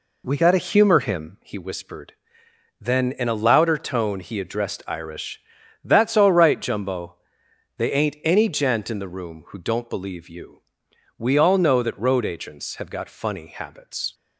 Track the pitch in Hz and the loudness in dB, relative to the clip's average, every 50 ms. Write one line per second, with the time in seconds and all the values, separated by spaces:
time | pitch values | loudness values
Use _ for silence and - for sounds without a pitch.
0 | _ _ _ _ - 123 143 135 165 175 180 180 - - - 202 208 202 180 147 | _ _ _ _ -4 -4 0 4 4 4 4 4 0 2 4 6 6 6 6 4
1 | - 113 95 80 78 80 98 _ _ - - 98 82 95 92 - - _ 87 78 | 4 0 -4 -4 -6 -10 -16 _ _ -12 -12 -8 -8 -8 -8 -8 -10 _ -14 -14
2 | 73 - _ _ _ _ _ _ _ _ _ _ _ _ _ _ 101 117 127 131 | -14 -16 _ _ _ _ _ _ _ _ _ _ _ _ _ _ -2 0 0 0
3 | 127 123 131 - 123 120 113 107 107 117 131 147 170 165 160 143 - - 143 120 | 0 -2 -2 -2 -2 -2 0 2 4 4 6 6 4 2 0 -2 -4 -4 -2 -2
4 | 110 104 101 95 87 - 110 101 92 87 - 104 104 98 - - - - 85 80 | 0 0 -2 -6 -6 -6 -6 -6 -6 -4 -4 -4 -4 -4 -6 -12 -8 -8 -8 -8
5 | 80 80 78 76 - - - _ _ _ _ _ _ - _ _ - 104 139 196 | -6 -10 -10 -10 -10 -12 -12 _ _ _ _ _ _ -20 _ _ -2 2 2 2
6 | 226 214 - 214 202 202 175 175 170 156 135 113 - - 113 104 98 98 92 90 | 2 2 2 4 4 6 6 6 6 4 4 0 -2 -4 -4 -2 -2 -4 -6 -6
7 | 87 87 _ _ _ _ _ _ _ _ _ _ _ _ _ - 113 123 - 139 | -8 -10 _ _ _ _ _ _ _ _ _ _ _ _ _ -4 -4 0 2 0
8 | 151 151 - _ - - 180 208 226 208 147 - 143 131 120 110 104 - 113 101 | 0 0 -2 _ -2 2 4 4 4 2 0 0 0 0 0 0 -2 -4 -6 -6
9 | 98 92 87 95 90 85 82 80 78 - - 95 85 - 113 120 120 - 113 98 | -6 -6 -6 -8 -8 -8 -10 -14 -16 -14 -16 -8 -2 -2 -2 -2 -2 -4 -6 -6
10 | 92 98 90 87 82 - 85 87 78 69 69 _ _ _ _ _ _ _ _ _ | -6 -6 -8 -10 -12 -14 -14 -14 -14 -16 -18 _ _ _ _ _ _ _ _ _
11 | _ _ _ _ - 127 139 143 151 180 196 190 175 151 131 123 117 113 107 - | _ _ _ _ -2 0 2 4 4 4 4 4 4 4 2 2 0 -2 -4 -2
12 | 107 127 135 127 107 98 87 80 - - 73 71 - - - - 101 82 - 92 | 0 0 0 2 0 -2 -6 -6 -10 -14 -14 -14 -14 -14 -10 -10 -10 -8 -8 -8
13 | 95 - - - - 110 101 87 78 80 - - 78 73 - - - _ - - | -8 -10 -12 -6 -6 -4 -4 -6 -10 -14 -12 -12 -12 -12 -12 -20 -20 _ -10 -8
14 | - - - _ _ _ _ | -8 -8 -10 _ _ _ _